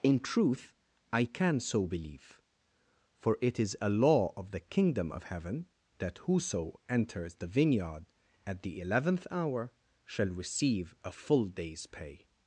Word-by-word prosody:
In 135 -1 +7
truth, 130 - +1 0.4
I 115 +1 +5
can 145 +5 +2
so 110 -4 +1
believe. 80 -5 -9 0.8
For 110 -1 +2
it 125 -1 +1
is 105 -3 +1
a 105 - +1
law 135 +10 +6
of 100 0 -10
the 95 -1 -6
Kingdom 105 - +2
of - - -9
Heaven 90 - -7 0.3
That - - -5
whoso 175 - 0
enters 110 -9 -1
the 85 +1 -9
vineyard 95 - +2 0.4
at 95 -1 -7
the 95 -1 -7
eleventh 150 - +1
hour 130 -9 -2 0.3
Shall 105 -4 -1
receive 90 - -1
a - - -7
full 140 -7 +2
day's 85 -3 -8
pay. - - -15
110 Hz, 150 wpm, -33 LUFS, 90-135 Hz, 0.8 s, In